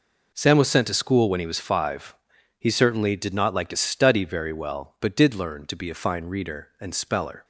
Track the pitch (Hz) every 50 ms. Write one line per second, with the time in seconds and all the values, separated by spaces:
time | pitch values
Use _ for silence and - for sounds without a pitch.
0 | _ _ _ _ _ _ _ - - 143 147 151 135 - - 135 113 107 101 -
1 | - - 135 123 113 101 92 90 85 82 82 - - - 98 87 76 73 71 69
2 | - - - _ _ _ _ _ _ _ _ _ - 117 107 - 127 120 113 113
3 | 104 104 101 90 - 101 90 101 101 110 95 95 87 - - - - - - _
4 | 135 131 120 104 95 82 92 85 80 80 80 78 78 73 71 71 69 _ _ _
5 | - 107 92 - 151 143 117 95 90 82 76 71 73 - - 82 90 85 80 -
6 | - 101 87 87 80 87 92 98 90 85 76 73 - _ _ _ 107 92 82 -
7 | - _ 113 98 82 69 50 - _